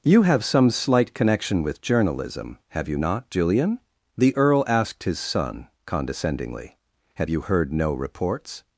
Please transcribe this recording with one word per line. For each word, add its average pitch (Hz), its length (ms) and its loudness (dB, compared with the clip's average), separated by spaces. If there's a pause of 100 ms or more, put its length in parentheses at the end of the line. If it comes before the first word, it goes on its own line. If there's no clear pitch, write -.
"You 208 200 6
have 160 200 2
some 127 280 4
slight 123 420 0
connection 107 480 0
with 76 180 -4
journalism, 65 760 -2 (120)
have 73 200 -6
you 71 80 -2
not, 85 320 -4
Julian?" 113 500 0 (380)
the 131 180 4
Earl 139 320 4
asked 113 360 -2
his 87 160 -2
son 60 480 -4 (180)
condescendingly. 65 920 -6 (380)
"Have 82 140 -4
you 80 140 -2
heard 82 320 -2
no 78 200 0
reports?" 85 680 -6 (160)